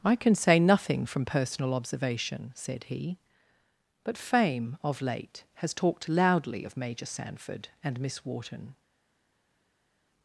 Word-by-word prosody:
"I 230 - +6
can 235 -2 +5
say 170 -3 +7
nothing 195 +4 +5
from 135 -2 -3
personal 130 -1 -1
observation," 120 -1 -4
said 125 0 -8
he; 180 +2 -7 0.8
"but - - -5
fame, 140 - +2
of 145 -2 -3
late, 130 -4 -6
has 165 -1 -4
talked 175 -1 0
loudly 170 -6 +3
of - - -13
Major 120 -2 -6
Sanford - - -9
and 130 -3 -4
Miss 135 0 -5
Wharton. - - -10
140 Hz, 130 wpm, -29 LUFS, 125-175 Hz, 0.8 s, say